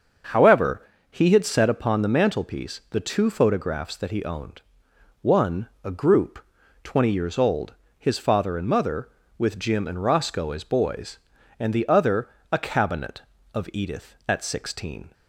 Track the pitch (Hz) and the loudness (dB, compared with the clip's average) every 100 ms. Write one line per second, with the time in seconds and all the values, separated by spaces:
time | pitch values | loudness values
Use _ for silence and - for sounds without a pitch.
0 | _ _ - 113 180 180 76 - - _ | _ _ -2 6 8 8 4 -2 -12 _
1 | _ - 170 208 - - 110 117 120 107 | _ 0 4 4 4 2 2 2 0 0
2 | 104 131 208 - 87 69 62 - _ 110 | 2 2 2 0 -6 -8 -10 -14 _ -6
3 | - - 220 - 113 98 87 76 80 - | -4 0 0 4 2 2 -2 -6 -8 -8
4 | 98 107 - 80 - - _ _ _ _ | -6 -4 -4 -8 -10 -18 _ _ _ _
5 | _ _ 113 190 101 85 110 _ 101 90 | _ _ 0 2 2 -4 -8 _ -10 -2
6 | 151 190 - - _ _ _ _ - - | 2 2 2 -10 _ _ _ _ -4 0
7 | 120 95 85 107 123 76 64 - _ _ | 2 0 -2 0 0 0 -8 -14 _ _
8 | 139 123 - 104 95 87 92 226 127 76 | -4 -2 2 2 0 -4 -2 0 -2 -6
9 | - _ _ - 117 95 113 110 87 90 | -8 _ _ -2 -2 -2 -2 -2 -2 -2
10 | 101 160 - - 80 73 - 127 82 - | 0 0 0 -6 -6 -6 -2 0 0 -4
11 | - - _ _ _ _ 113 113 113 180 | -12 -18 _ _ _ _ -2 -2 2 2
12 | 139 101 117 _ _ 160 - 131 101 85 | 2 -2 -4 _ _ -6 -2 0 0 -2
13 | 62 - _ _ _ 110 90 104 95 67 | -8 -12 _ _ _ -8 -6 -6 -6 -8
14 | - _ - 101 - - - - 85 57 | -14 _ -4 -4 -4 -8 -8 -10 -10 -12
15 | - _ | -16 _